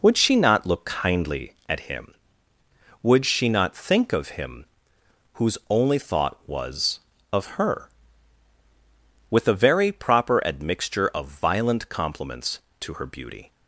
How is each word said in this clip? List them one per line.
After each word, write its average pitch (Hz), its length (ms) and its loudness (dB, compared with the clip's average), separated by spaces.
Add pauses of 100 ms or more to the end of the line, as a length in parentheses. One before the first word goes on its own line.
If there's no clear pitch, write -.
Would 226 160 6
she - 180 4
not 117 300 4
look 87 200 -2
kindly 76 680 -2 (160)
at 78 120 -4
him? - 320 -12 (880)
would 131 220 4
she - 240 0
not 101 260 0
think 226 380 0
of 73 160 -4
him 64 360 -12 (680)
whose 113 240 -2 (120)
only 131 280 2
thought 73 400 -2 (100)
was 69 520 -6 (340)
of 101 120 0 (120)
her? - 320 -4 (1400)
with 113 180 4
a 110 60 4
very 160 380 4
proper 120 540 2
admixture 82 640 -2
of - 180 -8
violent 110 640 -2
compliments 69 720 -8 (200)
to - 140 -10
her - 120 -8
beauty. 55 460 -16 (160)